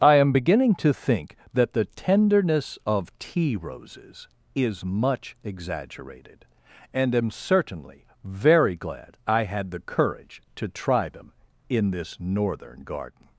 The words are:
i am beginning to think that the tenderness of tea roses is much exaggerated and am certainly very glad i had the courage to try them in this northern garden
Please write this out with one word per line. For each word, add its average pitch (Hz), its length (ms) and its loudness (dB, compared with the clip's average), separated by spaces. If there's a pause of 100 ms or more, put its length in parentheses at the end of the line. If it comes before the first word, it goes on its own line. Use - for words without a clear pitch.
i 147 120 8
am 143 180 4
beginning 180 440 4
to 151 180 2
think 92 420 -2 (160)
that 123 220 2
the 110 100 0
tenderness 196 1000 0
of 104 320 -2
tea 151 400 -2
roses 85 720 -14 (260)
is 120 260 -2
much 107 640 -2
exaggerated 73 1000 -12 (480)
and 131 200 0
am 113 160 2
certainly 82 760 -4 (180)
very 104 520 4
glad 69 420 -12 (100)
i 110 160 2
had 98 280 -6
the 87 80 -8
courage - 600 -4 (140)
to 107 140 -6
try 107 400 -2
them - 240 -20 (340)
in 107 220 2
this 87 280 -6
northern 87 680 -4
garden 69 420 -12 (120)